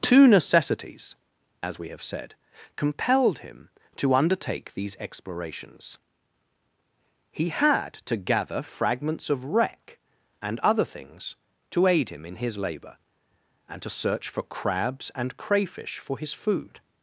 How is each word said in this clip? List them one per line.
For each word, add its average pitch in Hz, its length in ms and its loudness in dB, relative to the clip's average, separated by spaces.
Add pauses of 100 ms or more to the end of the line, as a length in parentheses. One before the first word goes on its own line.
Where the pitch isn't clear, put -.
Two 269 260 10
necessities, - 880 4 (480)
as 90 160 -6
we 85 100 -8
have 80 140 -10
said, - 320 -8 (400)
compelled 226 640 2
him 62 300 -18 (260)
to 135 180 2
undertake 135 600 0
these 98 260 -6
explorations. - 960 -10 (1300)
He 170 180 -2
had 160 440 0 (120)
to 120 120 -2
gather 101 440 -2
fragments 131 680 -4
of 131 160 -2
wreck - 540 -2 (420)
and 107 200 -4
other 214 240 2
things 73 500 -12 (360)
to 180 160 4
aid 165 220 4
him 80 160 -12
in 90 120 -10
his 113 200 -4
labour, 87 400 -6 (720)
and 90 120 -12
to - 80 -8
search - 400 -2
for - 120 -4
crabs 104 720 -4
and 127 220 -4
crayfish - 640 -2
for - 180 -6
his 147 160 -8
food. - 460 -4 (240)